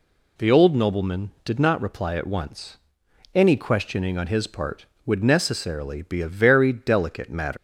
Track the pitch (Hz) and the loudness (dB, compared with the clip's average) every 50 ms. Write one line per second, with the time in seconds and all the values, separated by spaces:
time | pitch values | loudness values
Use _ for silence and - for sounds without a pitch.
0 | _ _ _ _ _ _ _ - 113 110 123 151 175 185 151 123 110 107 95 101 | _ _ _ _ _ _ _ -2 2 4 6 6 6 6 4 2 0 0 0 -2
1 | 95 95 90 92 101 104 _ _ _ - 113 123 147 160 165 - - 98 - - | -4 -4 -4 -6 -8 -10 _ _ _ -6 -2 0 0 0 0 -2 -6 -8 -6 -6
2 | 98 82 85 87 - 92 98 92 80 - - - - - - _ _ _ _ _ | -6 -4 -4 -4 -4 -4 -6 -6 -6 -8 -12 -18 -20 -20 -20 _ _ _ _ _
3 | _ _ _ _ _ _ _ 185 190 190 147 110 - - 120 101 - - - 101 | _ _ _ _ _ _ _ 2 4 4 2 2 0 -2 -2 -2 -2 -4 -6 -4
4 | 92 92 92 90 85 80 107 110 107 - - - 76 73 76 - - _ _ _ | -4 -2 -4 -4 -4 -2 -2 -4 -4 -6 -8 -8 -8 -8 -8 -12 -18 _ _ _
5 | _ - 107 95 104 123 147 175 - - 117 - - 90 80 73 71 69 71 76 | _ -4 -2 0 2 2 2 2 2 -2 -6 -6 -6 -8 -8 -8 -8 -8 -10 -10
6 | 82 _ 92 87 82 82 90 98 110 120 135 135 135 131 123 110 _ - 113 101 | -8 _ -6 -6 -4 -6 -2 2 4 6 6 6 4 2 0 -2 _ 0 2 2
7 | 85 - - - - - - 82 78 71 - - | 2 -2 -6 -10 -12 -8 -6 -6 -6 -6 -6 -8